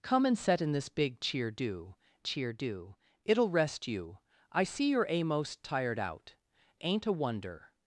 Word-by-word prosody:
Come 260 +1 +4
and 250 -3 +5
set 180 -3 +3
in 155 -2 +1
this 140 -1 -1
big 140 -5 0
cheer 125 -6 -1
do 95 -6 -6 0.3
cheer 125 -5 -2
do! 100 -6 -7 0.3
it'll 225 0 +5
rest 160 -7 +2
you; 95 -4 -6 0.3
I 180 +3 +4
see 285 +9 +1
you're 245 -5 +4
a'most 155 -3 0
tired 130 -5 -1
out, - - -6 0.5
ain't 205 +7 0
a 210 - +3
wonder. 105 - -4
145 Hz, 170 wpm, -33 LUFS, 115-180 Hz, 0.5 s, and